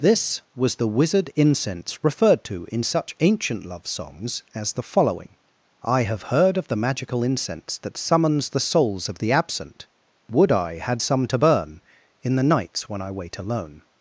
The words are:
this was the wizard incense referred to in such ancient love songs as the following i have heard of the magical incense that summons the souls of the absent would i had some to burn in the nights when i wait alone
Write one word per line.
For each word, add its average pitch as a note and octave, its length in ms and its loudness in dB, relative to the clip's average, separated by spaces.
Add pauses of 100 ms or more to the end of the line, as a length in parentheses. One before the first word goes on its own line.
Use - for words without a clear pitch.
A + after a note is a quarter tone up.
this G#3+ 400 2 (140)
was B2+ 220 0
the A#2 100 2
wizard D#3+ 480 2
incense C3+ 680 2
referred D#3 420 4
to F2 260 -8
in A2+ 100 -2
such - 380 -2
ancient D3 480 2
love F2 180 -12
songs D#2 560 -8 (140)
as G#2+ 180 -6
the - 80 -4
following G2+ 560 0 (460)
i B2 220 2
have G#2 280 -4
heard F3+ 240 4
of - 120 -6
the G#2+ 120 -2
magical B2 400 -4
incense A#2+ 640 -4
that - 140 -10
summons D#3+ 520 0
the C#3+ 100 -2
souls A2+ 480 0
of F#2 120 -10
the A2 120 0
absent B2 540 -2 (460)
would D3+ 200 4
i E2+ 280 0
had B2 240 -4
some C3 260 0
to B2+ 120 0
burn G#2 440 2 (400)
in C3 140 0
the C3 120 2
nights C#3 400 0
when G2+ 140 -8
i F#2+ 100 -8
wait F#2+ 280 -8
alone F#2 480 -8 (140)